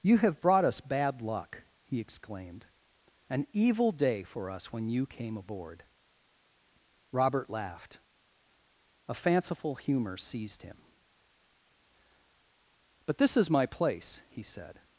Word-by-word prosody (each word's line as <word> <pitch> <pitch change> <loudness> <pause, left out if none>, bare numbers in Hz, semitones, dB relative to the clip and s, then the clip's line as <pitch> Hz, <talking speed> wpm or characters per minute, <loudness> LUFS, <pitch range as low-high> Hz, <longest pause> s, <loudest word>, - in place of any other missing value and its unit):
"You 220 +6 +8
have 210 -9 +3
brought 185 +1 +7
us - - +2
bad 140 -2 0
luck," 110 -1 -6 0.2
he 130 - -3
exclaimed. 95 -5 -11 0.6
"An 130 +2 -1
evil 230 +1 +4
day 130 - +1
for 95 +2 -8
us 95 -1 -9
when 115 -1 -4
you 125 +3 0
came 115 -5 -8
aboard." 95 -5 -11 1.3
Robert 130 +1 +2
laughed. 100 -6 -8 1.1
A - - -4
fanciful 175 -5 +1
humor 120 -9 -1
seized 105 +2 -7
him. - - -18 2.2
"But 150 - -2
this 280 -1 +5
is 210 -8 +5
my 135 -4 +5
place," - - -2
he - - -11
said. - - -12
130 Hz, 125 wpm, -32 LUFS, 110-170 Hz, 2.2 s, You